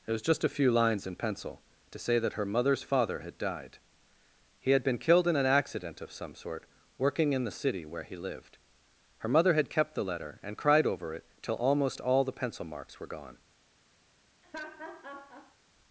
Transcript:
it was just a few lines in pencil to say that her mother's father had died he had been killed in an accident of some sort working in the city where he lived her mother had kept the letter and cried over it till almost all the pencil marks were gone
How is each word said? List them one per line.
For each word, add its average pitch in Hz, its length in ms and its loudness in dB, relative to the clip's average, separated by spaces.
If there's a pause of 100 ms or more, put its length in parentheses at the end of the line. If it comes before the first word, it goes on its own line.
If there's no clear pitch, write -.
it 110 40 -2
was 113 100 0
just - 220 2
a 151 60 0
few 135 220 2
lines 113 340 2
in 92 100 -6
pencil 107 460 -6 (300)
to - 80 -12
say 120 200 2
that 110 160 0
her 104 100 -2
mother's 123 380 2
father 95 380 0
had 85 160 -10
died 85 420 -6 (800)
he 131 120 0
had 131 120 4
been 123 160 0
killed 170 280 6
in 170 80 2
an 135 120 2
accident 123 540 0
of 80 120 -10
some 80 220 -10
sort - 320 -8 (300)
working 143 360 2
in 127 120 0
the 104 60 -2
city 95 340 -2
where 82 180 -6
he 92 140 -10
lived 85 420 -8 (600)
her 113 100 -4
mother 165 260 6
had 151 140 2
kept - 260 0
the 113 100 0
letter 82 360 -6
and 104 160 -8
cried 147 300 4
over 87 260 -2
it 82 120 -8 (160)
till - 160 -4
almost 139 420 2
all 131 240 2
the 123 100 -2
pencil 110 320 -6
marks 76 340 -12
were 82 80 -10
gone 69 320 -12 (2500)